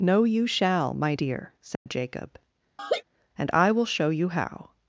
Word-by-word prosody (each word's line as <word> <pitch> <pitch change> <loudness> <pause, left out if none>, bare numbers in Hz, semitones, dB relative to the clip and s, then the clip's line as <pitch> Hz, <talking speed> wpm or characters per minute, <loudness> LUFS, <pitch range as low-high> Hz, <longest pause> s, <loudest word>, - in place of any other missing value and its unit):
"No 190 +4 +5
you 230 +1 +2
shall, 185 -6 +2
my 150 0 0
dear," 140 -4 -4
said - - -13
Jacob, 125 0 -7 1.0
"and 140 - -3
I 175 +5 +6
will 235 +2 +2
show 160 -9 +1
you 160 +3 0
how. 170 -3 -5
175 Hz, 160 wpm, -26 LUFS, 150-215 Hz, 1.0 s, I